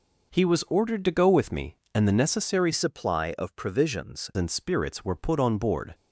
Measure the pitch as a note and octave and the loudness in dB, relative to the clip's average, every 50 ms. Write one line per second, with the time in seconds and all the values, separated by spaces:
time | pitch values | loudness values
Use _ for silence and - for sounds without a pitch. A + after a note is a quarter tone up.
0 | _ _ _ _ _ _ - F3 F#3 F3 E3+ D#3+ - _ - F#3+ A3+ A3+ A3+ G#3 | _ _ _ _ _ _ 0 2 4 4 2 0 0 _ -2 -2 0 0 -4 -2
1 | F#3 F#3+ E3 F3+ F3+ F#3+ F#3+ D3 A2 - - D2 C#2 D2+ - _ _ _ _ G#2 | -2 -2 2 4 4 6 6 4 4 0 -4 -6 -6 -8 -14 _ _ _ _ 2
2 | G#2+ G2+ G2 A2 C3+ D#3+ - A3 - - - F#3 F3+ E3 D#3 - - E3 _ - | 4 4 4 4 2 2 0 -4 -4 -2 0 0 0 0 0 -2 -2 -4 _ -4
3 | - G#2 F2 D#2+ D#2+ E2 D#2+ - F#2 F2+ _ - - G#2+ F#2 A#2+ D#3 D#3+ A#2 F2 | -4 -2 -2 0 -2 -4 -4 -6 -6 -8 _ -8 -8 -4 0 0 0 0 -2 -8
4 | C2+ - B1 - - - _ F#2 F2 E2+ - - _ - F3+ C3 D#2 C#2 - - | -8 -10 -12 -14 -14 -6 _ -2 -2 -2 -4 -8 _ -4 -2 -2 -2 -4 -6 -8
5 | - F#2+ F2+ - - - D#3+ C#3+ C3 A#2+ A2 G2+ A#2 A2 F2+ C#2 - - - _ | -6 -6 -6 -4 -2 -2 0 0 0 0 0 0 0 -2 -2 -2 -4 -10 -16 _
6 | _ _ | _ _